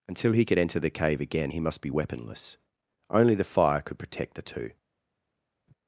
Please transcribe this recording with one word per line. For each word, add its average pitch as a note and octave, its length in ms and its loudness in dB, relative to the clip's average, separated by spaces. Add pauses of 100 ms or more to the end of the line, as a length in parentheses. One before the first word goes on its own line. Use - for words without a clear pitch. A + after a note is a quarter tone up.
Until A2 260 0
he A2+ 120 4
could F2 140 2
enter F2 220 0
the D#2 100 0
cave D#2 300 0
again D2 320 -2
he D#2+ 100 -6
must D#2+ 220 -4
be C#2+ 80 -6
weaponless. B1+ 720 -6 (520)
Only A2+ 260 6
the G2 80 -2
fire D2 380 2
could - 180 -12
protect - 360 -8
the D2+ 60 -10
two. A1+ 300 -10 (1160)